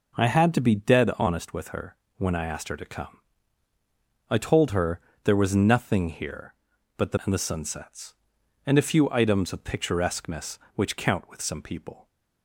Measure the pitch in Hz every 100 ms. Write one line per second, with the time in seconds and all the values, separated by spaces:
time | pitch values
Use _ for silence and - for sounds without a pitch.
0 | _ - 117 156 170 165 120 104 - 127
1 | 117 - 107 82 - 82 - 76 78 _
2 | _ _ 95 87 80 78 - 76 - -
3 | 71 _ _ _ _ _ _ _ _ _
4 | _ _ _ 113 - 160 156 101 85 85
5 | _ _ - 101 95 98 101 120 - 104
6 | 85 78 71 - - _ _ _ _ -
7 | 98 101 - 95 - 82 76 - - -
8 | - _ _ _ _ _ - 143 - 160
9 | 139 123 110 98 90 82 - - - 87
10 | 87 - - 78 - - _ - 98 -
11 | - 92 - - - 80 - 82 - -
12 | _ _ _ _